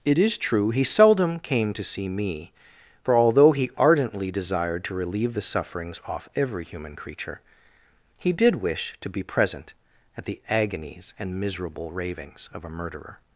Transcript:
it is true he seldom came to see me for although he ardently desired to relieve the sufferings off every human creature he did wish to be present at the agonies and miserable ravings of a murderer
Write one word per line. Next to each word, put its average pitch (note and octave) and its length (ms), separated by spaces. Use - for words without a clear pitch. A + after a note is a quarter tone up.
it C#3+ 140
is G#3+ 200
true G#2+ 340
he C3 120
seldom F#3 560
came A2 340
to G2 100
see G2 260
me F#2 440
for B2 140
although A#2 340
he C3+ 260
ardently B2 540
desired F2+ 540
to F#2+ 100
relieve G2 380
the G#2+ 80
sufferings E2+ 680
off E2 280
every A#2+ 280
human D2+ 320
creature - 460
he F3+ 140
did F#3+ 260
wish F2 440
to - 80
be F#2+ 140
present F#2 500
at F#2+ 100
the G#2 140
agonies F2+ 680
and F#2 220
miserable F2 520
ravings F2 600
of E2 100
a E2+ 60
murderer D#2+ 500